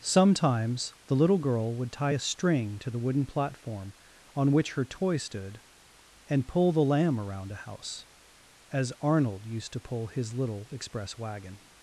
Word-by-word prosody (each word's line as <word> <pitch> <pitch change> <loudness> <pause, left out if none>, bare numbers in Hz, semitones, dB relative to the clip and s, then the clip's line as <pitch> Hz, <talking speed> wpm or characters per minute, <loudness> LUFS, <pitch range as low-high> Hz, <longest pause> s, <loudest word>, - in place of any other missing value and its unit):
Sometimes 145 - +4
the 140 - +1
little 165 +8 +6
girl 115 -7 0
would 125 0 -4
tie 145 +2 0
a 145 -2 +1
string 125 - +1
to 130 - -8
the 120 -1 -4
wooden 130 +3 +1
platform, 115 -9 -5 0.4
on 140 0 +4
which 155 +1 +3
her 135 -3 0
toy 180 +6 -1
stood, 105 -4 -8 0.7
and 135 -3 +2
pull 180 0 +4
the 160 -3 +4
Lamb 145 -2 +3
around 100 -1 -8
a 105 - -9
house, - - -10 0.7
as 130 -2 0
Arnold 140 -10 +2
used 115 -1 -8
to 125 - -6
pull 115 -1 -6
his 115 0 -5
little 115 -4 -4
express 120 -6 -8
wagon. 105 -4 -10
125 Hz, 170 wpm, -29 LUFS, 110-145 Hz, 0.7 s, little